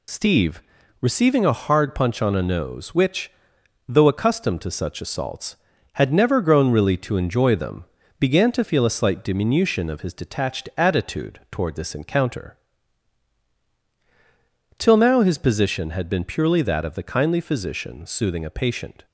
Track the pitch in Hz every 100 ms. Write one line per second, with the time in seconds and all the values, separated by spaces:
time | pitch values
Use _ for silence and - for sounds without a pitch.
0 | - - 208 160 85 - _ _ _ _
1 | 123 - 247 254 185 117 - 151 147 -
2 | 127 - 107 98 90 87 67 62 - 165
3 | 185 - - _ _ _ _ _ - 123
4 | 151 - 226 - 120 85 90 - 78 -
5 | - - 62 - - - _ _ _ -
6 | 139 160 240 269 160 151 131 113 98 90
7 | - 98 90 110 127 98 64 50 - _
8 | _ _ 135 151 233 247 214 151 117 -
9 | 104 90 - 95 107 147 185 - 82 76
10 | 90 - - - 131 - - - 175 156
11 | - 76 53 - _ - 87 76 80 73
12 | 76 143 127 - - _ _ _ _ _
13 | _ _ _ _ _ _ _ _ _ _
14 | _ _ _ _ _ _ _ _ - 220
15 | 240 262 190 151 131 107 98 - 80 87
16 | 87 95 85 - 156 170 110 78 78 95
17 | - 123 151 170 - 135 90 65 - 62
18 | 82 - 101 85 78 - 123 - - -
19 | _